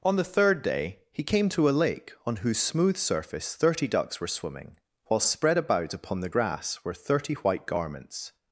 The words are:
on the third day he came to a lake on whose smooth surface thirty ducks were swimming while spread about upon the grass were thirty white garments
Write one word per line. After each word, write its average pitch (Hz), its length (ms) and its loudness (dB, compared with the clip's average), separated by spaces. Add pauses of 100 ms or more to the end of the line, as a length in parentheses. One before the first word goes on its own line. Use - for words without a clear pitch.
on 190 120 2
the 185 80 2
third 196 400 2
day 76 380 -2 (100)
he - 120 -4
came 208 260 2
to 151 200 4
a - 20 6
lake 139 420 0 (120)
on 117 120 -2
whose 110 220 0
smooth 185 380 2
surface - 580 -2
thirty 160 320 2
ducks 101 320 -2
were 85 80 -4
swimming - 500 -8 (280)
while 110 140 2
spread 160 400 2
about 95 360 0
upon 92 280 -6
the 90 80 -4
grass 98 560 -2
were 90 100 -4
thirty 143 400 -2
white 92 320 0
garments 76 680 -6 (200)